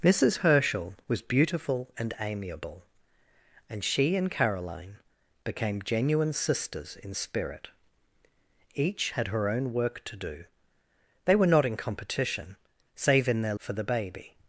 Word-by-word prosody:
Missus 185 +3 +6
Herschel 140 - +4
was 120 - -1
beautiful 135 -3 +1
and 115 0 -4
amiable, 105 -4 -7 0.9
and 105 -2 -8
she 140 - +3
and 185 -1 0
Caroline 95 - -2 0.5
became 105 -2 -3
genuine 145 +9 +1
sisters - - -2
in 100 -1 -10
spirit. 95 - -4 1.1
Each 170 +8 0
had 115 -4 -2
her 105 0 0
own 125 +4 -1
work 120 0 -2
to 110 - -9
do; 90 -6 -9 0.8
they 185 - +7
were 190 -4 +5
not 150 -4 +7
in 110 -3 -2
competition - - -4 0.4
save 135 -2 +4
in 115 -3 +2
their 105 -1 -1
for 105 - -7
the 110 +1 -3
baby. 105 -4 -4
120 Hz, 135 wpm, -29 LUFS, 105-145 Hz, 1.1 s, they